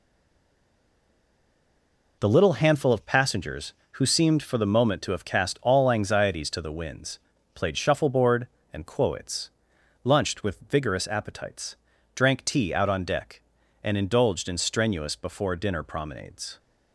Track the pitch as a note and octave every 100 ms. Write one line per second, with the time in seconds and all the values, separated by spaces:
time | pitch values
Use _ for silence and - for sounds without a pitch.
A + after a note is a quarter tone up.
0 | _ _ _ _ _ _ _ _ _ _
1 | _ _ _ _ _ _ _ _ _ _
2 | _ _ G#2 C3 G3 C#3+ D#3 D3+ C3 A2
3 | - C3+ C3+ G2+ D2+ C2+ - _ _ -
4 | C3+ - D#3+ D#3 - A#2+ G2+ A2 A#2+ F2+
5 | - F2+ - A2 F#2 - A#2+ C#3 C3 A2+
6 | G2 G#2 G2+ E2+ D2 - D#2+ D#2 D#2+ A#1+
7 | - - _ _ _ - F2 D2 - D3
8 | D3+ C3 B2 A#2+ A#2+ _ _ - - -
9 | A2+ C2 - - - _ _ _ _ _
10 | B2 C#3+ G#2 - B2+ - - C#3+ B2+ F#2
11 | - G#2+ - - - - - - _ _
12 | _ - B2+ C3 - D3+ F#2 D2+ G2+ F#2+
13 | F#2 E2 - - _ _ _ _ G#2+ G#2
14 | G2 A#2+ A#2+ F2 - F2 - - A2 F2
15 | D2 - F2 - G2 F2+ G2+ E2+ D2 E2
16 | D2+ A#1+ G1+ - - - _ _ _